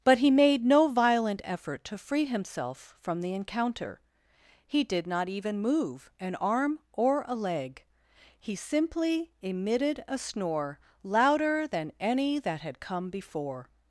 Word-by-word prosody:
But 260 Hz, 0 st, +9 dB
he 280 Hz, +3 st, +6 dB
made 280 Hz, -2 st, +7 dB
no 290 Hz, +5 st, +8 dB
violent 235 Hz, -6 st, +3 dB
effort 160 Hz, -6 st, -7 dB
to 210 Hz, -, -8 dB
free 285 Hz, +9 st, 0 dB
himself 185 Hz, -, -6 dB
from 175 Hz, -1 st, -4 dB
the 180 Hz, +1 st, -4 dB
encounter. 230 Hz, +5 st, -4 dB, 0.6 s
He 295 Hz, 0 st, +2 dB
did 180 Hz, -8 st, -2 dB
not 180 Hz, +1 st, -2 dB
even 205 Hz, +2 st, -4 dB
move 215 Hz, -, -1 dB
an 185 Hz, -1 st, -5 dB
arm 265 Hz, +12 st, +1 dB
or 265 Hz, +5 st, +2 dB
a 250 Hz, -, -3 dB
leg. 165 Hz, -, -5 dB, 0.6 s
He 215 Hz, -, -6 dB
simply 325 Hz, -, -1 dB
emitted 230 Hz, +9 st, -1 dB
a 270 Hz, +2 st, -3 dB
snore 155 Hz, -, -4 dB, 0.2 s
louder 300 Hz, +9 st, +4 dB
than 160 Hz, -, -4 dB
any 270 Hz, +8 st, +1 dB
that 170 Hz, -, -4 dB
had 150 Hz, -5 st, -10 dB
come 185 Hz, -1 st, -6 dB
before. 145 Hz, -9 st, -8 dB
215 Hz, 145 wpm, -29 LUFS, 180-280 Hz, 0.6 s, But